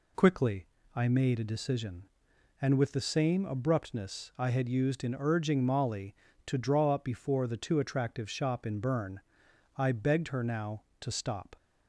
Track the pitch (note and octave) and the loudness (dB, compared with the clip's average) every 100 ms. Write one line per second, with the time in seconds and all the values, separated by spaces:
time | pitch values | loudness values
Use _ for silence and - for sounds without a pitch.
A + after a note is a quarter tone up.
0 | _ - F#3+ F#3 B2 G2 - _ _ - | _ 4 4 6 -2 -2 -12 _ _ -2
1 | A#2+ B2+ C3 A#2 A2 A2+ - B2 A2 F2 | 2 4 2 0 -2 -6 -4 -4 -4 -10
2 | G2 _ _ _ _ _ C3+ C3+ C#3 C#3 | -16 _ _ _ _ _ 2 4 4 0
3 | - D#3+ D#3 F#3 G3 C3+ C#3 D#3+ - A2+ | 0 2 2 2 -2 -2 2 2 0 -8
4 | F#2+ - - - B2+ B2 A#2+ B2+ C3 C3 | -6 -10 -14 -4 -2 0 0 0 0 0
5 | A#2+ C3 C#3+ E3+ D#3 C#3 B2+ C#3 C3 G#2 | -4 -2 0 0 2 2 2 2 0 -2
6 | G2 - _ _ - C3+ B2 D3 D3+ C#3 | -8 -14 _ _ -6 -2 2 4 4 2
7 | - A#2 - C3+ B2 A#2 - D#3+ C3 C#3 | -2 -6 -2 0 0 -4 0 0 2 -2
8 | A#2 - A2 - C#3 A#2+ A2+ G#2 B2 B2+ | -2 -4 -8 -4 -2 -2 -4 -2 0 0
9 | F#2+ F#2+ _ _ _ _ _ - C3+ A#2+ | -2 -10 _ _ _ _ _ -2 0 0
10 | D3 D#3+ D#3+ C3 A#2 A2+ G#2+ G#2+ _ _ | 2 0 0 -2 -2 -2 -6 -8 _ _
11 | - - - G2+ - - _ _ | -8 -6 -4 -6 -10 -20 _ _